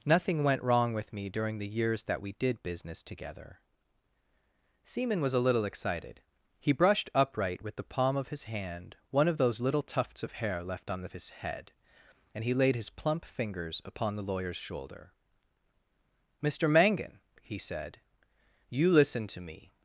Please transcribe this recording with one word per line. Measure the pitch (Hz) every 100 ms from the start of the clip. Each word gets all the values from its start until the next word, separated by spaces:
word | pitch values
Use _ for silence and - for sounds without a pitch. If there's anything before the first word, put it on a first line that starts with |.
Nothing | 143 175 - 165
went | 143 135
wrong | 123 120 120
with | 113 -
me | 104 98
during | 104 110 110
the | 104
years | 110 113 113
that | - 85
we | 98
did | - 131 120
business | 90 85 85 82
together." | - - 73 73 71 - _ _ _ _ _ _ _ _ _ _ _ _
Seaman | - - 247 196
was | 139
a | 123
little | 123 120
excited. | 101 - 104 85 58 - _ _ _ _
He | 151
brushed | 135 180 202 -
upright | 135 135 - 95 90
with | 104
the | - -
palm | - 131 139
of | 131
his | 147
hand | - 110 92 85 90 - _
one | 135 160
of | 156
those | 127 113
little | 123 147
tufts | - 143 - -
of | -
hair | - 110 87
left | 87 90 -
on | 92
the |
of | 92
his | 110 -
head, | - 85 - - _ _ _ - _ _
and | 110
he | 113
laid | 123 135 120
his | 110
plump | - 151 165 -
fingers | - 110 90 82 -
upon | - - 110 104
the |
lawyer's | 101 95 92 87
shoulder. | - 76 69 - - _ _ _ _ _ _ _ _ _ _ _ _ _
"Mister | 147 - 156
Mangan," | 156 196 180 - - _ _
he | - 101
said, | - 80 76 - _ _ _ _ _ _ _
"you | 123 175
listen | 160 139 120 107
to | -
me. | 85 80 - _